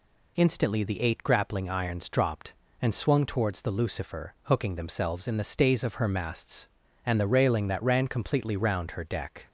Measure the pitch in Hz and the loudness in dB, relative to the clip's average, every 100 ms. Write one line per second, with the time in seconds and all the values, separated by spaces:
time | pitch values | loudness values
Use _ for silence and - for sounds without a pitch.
0 | _ _ _ - 170 - 120 107 101 104 | _ _ _ 2 2 4 0 0 -2 0
1 | 120 113 - 113 98 101 92 92 90 87 | 0 0 2 2 2 -2 -2 -2 -2 -4
2 | - - 87 78 - - _ _ 120 - | -2 0 0 -2 -14 -18 _ _ -2 0
3 | - 147 143 - 107 101 - 98 117 - | 4 4 2 0 -2 -2 -4 -2 -2 -2
4 | 104 80 80 _ - 135 107 85 82 - | -8 -8 -10 _ 0 0 0 -4 -6 -2
5 | 90 90 - 110 104 - 131 127 117 - | -2 -2 -4 -2 -2 2 4 4 -2 -2
6 | 107 95 82 - - - - _ _ _ | 0 0 -4 -8 -10 -10 -12 _ _ _
7 | - 113 101 127 135 117 101 95 120 127 | -2 0 4 4 4 2 0 0 2 2
8 | 131 127 - 139 110 98 107 92 85 - | 0 -2 -2 -2 -2 0 2 0 -2 -8
9 | 80 87 71 - - | -4 -4 -6 -12 -20